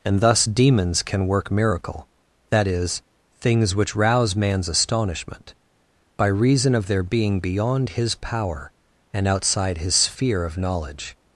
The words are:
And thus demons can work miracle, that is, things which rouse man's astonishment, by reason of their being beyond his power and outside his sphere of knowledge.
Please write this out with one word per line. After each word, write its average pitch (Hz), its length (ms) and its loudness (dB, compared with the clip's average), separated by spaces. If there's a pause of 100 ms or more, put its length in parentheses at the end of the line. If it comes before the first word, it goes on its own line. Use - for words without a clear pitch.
And 101 160 2
thus 113 260 4
demons 107 580 2
can 95 240 -2
work 95 240 0
miracle, 98 560 -2 (420)
that 107 180 2
is, 87 340 -2 (380)
things 113 360 2
which 101 200 0
rouse 110 400 2
man's 98 340 0
astonishment, - 840 -4 (640)
by 104 100 2
reason 123 480 2
of 107 120 0
their 95 160 0
being 101 360 0
beyond 110 500 -2
his 117 260 -2
power 85 560 -6 (420)
and 98 140 0
outside 95 520 0
his 90 160 -2
sphere 110 480 0
of 82 140 -6
knowledge. 90 600 -6 (180)